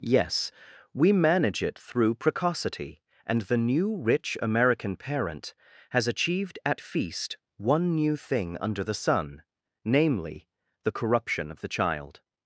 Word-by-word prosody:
Yes, -, -, +2 dB, 0.4 s
we 170 Hz, +9 st, +6 dB
manage 160 Hz, -, +4 dB
it -, -, -2 dB
through 115 Hz, -2 st, +1 dB
precocity, 170 Hz, +5 st, -2 dB, 0.2 s
and 115 Hz, -1 st, 0 dB
the 120 Hz, +6 st, +1 dB
new 145 Hz, -, +1 dB
rich 160 Hz, -5 st, +1 dB
American 115 Hz, -3 st, +2 dB
parent 130 Hz, -, -5 dB, 0.4 s
has 125 Hz, -2 st, +2 dB
achieved 175 Hz, -, 0 dB
at -, -, 0 dB
feast -, -, -4 dB, 0.2 s
one 155 Hz, +11 st, +2 dB
new 150 Hz, -1 st, +2 dB
thing 100 Hz, -12 st, -3 dB
under 100 Hz, -2 st, -2 dB
the 110 Hz, +2 st, -3 dB
sun, 80 Hz, -8 st, -1 dB, 0.4 s
namely, 120 Hz, -, +1 dB, 0.4 s
the -, -, +1 dB
corruption 115 Hz, -9 st, 0 dB
of 80 Hz, -, -16 dB
the -, -, -6 dB
child." 75 Hz, -3 st, -2 dB
120 Hz, 135 wpm, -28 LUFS, 100-155 Hz, 0.4 s, we